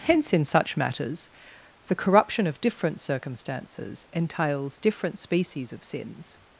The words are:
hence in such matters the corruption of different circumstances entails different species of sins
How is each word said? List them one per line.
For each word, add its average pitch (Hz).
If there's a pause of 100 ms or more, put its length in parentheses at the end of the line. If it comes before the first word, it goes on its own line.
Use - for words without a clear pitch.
hence 320
in 160
such -
matters 131 (560)
the -
corruption 196
of 151
different 185
circumstances -
entails 147
different 202
species 170
of 107
sins 123 (200)